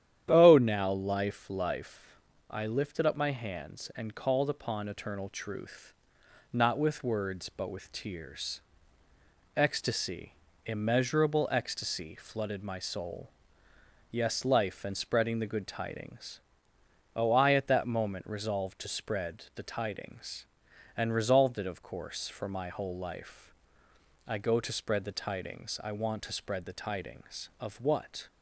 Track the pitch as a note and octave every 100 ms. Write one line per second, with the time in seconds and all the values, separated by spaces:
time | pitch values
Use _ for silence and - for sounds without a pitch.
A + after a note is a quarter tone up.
0 | _ _ - E3 E3+ D3+ A#2 G#2 F#2+ G2
1 | G2 G2 G2+ - - F#2+ F2+ C2 C2 -
2 | - - _ _ _ G#2+ A2 A#2+ D3 -
3 | D#3 D3 D3 C3+ A2+ F2 D2+ - - -
4 | A2 - C3+ C3 C#3+ C#3+ - G#2+ G#2 G2+
5 | A2 G2+ G2 - - G2 F#2+ - - _
6 | _ _ - - _ B2 A#2+ A#2 D3+ -
7 | B2+ G#2+ G2 F#2 - - G2 F#2+ - -
8 | A2 F2 C#2 C#2+ - - _ - _ _
9 | _ _ - _ _ - D3 - - -
10 | - F2 - - _ _ - G#2+ G#2+ B2
11 | B2 D#3 D#3 D3+ D3 B2 - - - -
12 | D#2+ E2 - A2 G#2 G2+ G2+ F#2 - G2+
13 | F2 - - _ _ _ _ - - -
14 | _ A#2 A#2 - C3 B2+ G2 - G2+ G2
15 | - A#2+ A2+ A2+ G#2+ A2 F#2+ - F#2 -
16 | - A#2+ - - _ _ _ _ _ _
17 | _ A#2 A2+ B2 C#3 C#3 - C3 A#2+ A#2
18 | G#2+ F#2 - G#2 G#2+ G2+ F#2+ - - -
19 | - G#2 F2 G#2+ - - - - A2 G2
20 | - A2+ - - - _ _ - - -
21 | A2+ A2+ A2 C3 C3+ A2+ F#2 F2 - F#2
22 | E2 - - - G2+ G2 F2+ - F#2+ F2+
23 | F2+ E2+ - - - _ _ _ _ _
24 | _ _ - A2 A2+ A#2 - - - G#2
25 | G2 - - F#2+ - - - - G#2+ G#2
26 | A2 A2 - - - G2 F2 - - G2+
27 | C#2+ A#1 - - - _ A2+ - B2+ C#3+
28 | - - - _